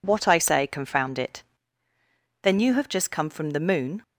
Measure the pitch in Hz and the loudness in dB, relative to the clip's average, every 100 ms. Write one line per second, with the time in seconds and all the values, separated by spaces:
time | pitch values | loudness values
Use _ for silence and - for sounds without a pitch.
0 | 196 208 - 170 - 147 143 - 135 139 | 0 2 4 4 4 2 0 -6 -2 -2
1 | 131 131 127 - _ _ _ _ _ _ | -2 -4 -6 -10 _ _ _ _ _ _
2 | _ _ _ _ 196 190 247 254 285 190 | _ _ _ _ 0 2 2 2 0 -4
3 | - - 156 - 156 147 170 175 127 196 | -4 -4 -6 -4 -4 -2 0 0 -2 -8
4 | _ | _